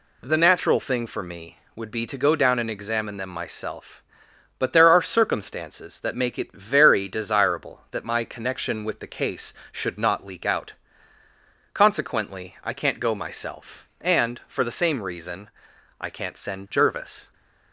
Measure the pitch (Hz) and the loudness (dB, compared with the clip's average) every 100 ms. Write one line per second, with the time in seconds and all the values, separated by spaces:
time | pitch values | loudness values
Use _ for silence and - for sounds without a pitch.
0 | _ _ 120 156 170 180 170 127 - 127 | _ _ 0 4 6 4 4 2 2 -2
1 | 117 110 87 85 82 _ _ - 113 113 | -2 -6 -6 -8 -12 _ _ -10 -6 -4
2 | 117 131 143 143 131 123 113 104 104 110 | -6 0 2 4 4 2 -2 -6 -2 -2
3 | 107 101 95 87 85 - 85 80 - - | -2 -6 -8 -6 -8 -6 -8 -8 -14 -20
4 | _ _ _ _ _ _ 127 165 165 170 | _ _ _ _ _ _ 2 6 8 8
5 | - - 220 117 - 92 80 - 82 - | 4 2 2 0 -4 -8 -10 -12 -14 -6
6 | 113 113 127 - 123 - 101 139 151 107 | -6 -2 -4 -2 -8 -10 0 6 8 6
7 | 98 110 104 104 98 87 80 - _ 120 | 0 -4 0 4 4 0 -8 -18 _ -8
8 | 113 117 117 - 117 131 - 110 107 104 | -2 -2 -4 -6 -4 -4 -4 -4 -4 -6
9 | 101 - 135 90 - - - - 117 98 | -12 -4 -4 -4 -10 -12 -16 -6 -6 0
10 | 110 101 98 90 101 90 - - _ _ | 2 2 -4 -4 -2 -2 -4 -20 _ _
11 | _ _ _ _ _ _ _ - 208 196 | _ _ _ _ _ _ _ 4 4 4
12 | - 120 101 95 92 - - 117 143 - | -2 -4 -4 -10 -12 -10 -10 -4 -4 0
13 | 120 104 82 - 82 - - - _ _ | -2 -2 -6 -6 -8 -10 -16 -20 _ _
14 | 175 165 120 123 - - 120 - 170 131 | 0 0 0 -4 -8 -2 -2 0 0 0
15 | 95 87 82 87 104 _ - _ _ _ | -4 -8 -8 -10 -12 _ -20 _ _ _
16 | 87 - 92 - - 95 98 143 143 80 | -10 -6 -8 -6 -8 -8 -4 2 2 2
17 | - - - _ _ _ _ | -10 -16 -18 _ _ _ _